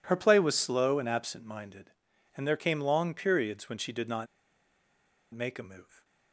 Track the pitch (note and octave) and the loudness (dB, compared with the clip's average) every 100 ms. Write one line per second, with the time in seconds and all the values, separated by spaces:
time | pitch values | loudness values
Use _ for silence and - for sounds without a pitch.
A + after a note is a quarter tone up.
0 | - F3+ A3 G#3 D#3+ - - B2+ C3 C#3+ | 2 4 8 8 6 0 0 2 2 2
1 | A#2+ A#2 - - A2 G#2+ G2+ G2 G2 _ | 0 -2 -4 -14 -12 -12 -12 -16 -20 _
2 | _ _ _ - C#3 D3+ E3+ D#3 C#3 D3+ | _ _ _ -6 -2 0 0 0 2 2
3 | E3+ D#3+ G3 F3+ G#2+ G#2 - A2+ - A#2 | 0 -2 0 2 0 -6 -10 -10 -8 -6
4 | A2+ A2+ A2+ _ _ _ _ _ _ _ | -4 -6 -8 _ _ _ _ _ _ _
5 | _ _ _ A#2 B2 B2 G2 F#2 - - | _ _ _ -6 -6 -6 -14 -18 -20 -20
6 | _ _ _ | _ _ _